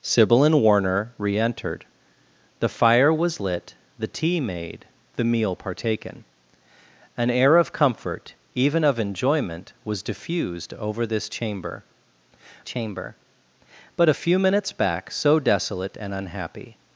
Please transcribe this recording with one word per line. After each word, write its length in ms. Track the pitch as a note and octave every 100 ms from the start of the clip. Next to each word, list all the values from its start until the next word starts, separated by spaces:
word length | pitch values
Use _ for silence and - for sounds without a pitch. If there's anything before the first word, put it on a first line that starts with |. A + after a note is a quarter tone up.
Sybil 400 | - - G#2 A#2+
and 180 | D3+ D#3
Warner 520 | A2 G2+ F#2+ F#2+ A2+ -
re 180 | G2+ G2+
entered; 480 | A2+ A#2 E2+ F2 - _ _ _ _ _ _ _
the 100 | A#2
fire 440 | - A#2 A#2+ C#3+
was 260 | D#3+ E3+ -
lit, 360 | F#2+ F2 - - _ -
the 80 | A2
tea 320 | - D#3+ F3
made, 480 | A#2+ F2 E2+ F#2 - _ _
the 80 | -
meal 320 | A#2 A#2 G#2
partaken. 680 | F2+ G2 F2+ A#2 A2 - - - _ _ _ _ _ _ _ _
An 140 | - A#2+
air 260 | B2 C3+
of 160 | E3+ E3
comfort, 640 | - C#3+ A#2 F2+ E2+ - _ _
even 280 | B2+ C#3 D#3
of 160 | D3+ A#2
enjoyment, 760 | G2+ F#2+ B2+ D#3 G2+ E2+ F#2+ _
was 160 | G#2+ G#2
diffused 720 | - G2+ - F3 A2 F2 -
over 320 | - G#2+ G#2+
this 240 | A2+ A2 -
chamber 540 | - A2+ G2+ F2 G#2+ _ _ _ _ _ _ - -
chamber, 500 | - C3 A2 F#2 F#2 - _ _ _ _ _ - - -
but 120 | E3
a 40 |
few 260 | C#3 E3 F#3
minutes 320 | F#3+ G3+ -
back 400 | - G2 F2 -
so 280 | - D3 D#3
desolate 580 | B2+ G2+ - F#2 F#2+ -
and 140 | G2+
unhappy. 680 | G2 F#2+ F#2 E2 - A2+ - _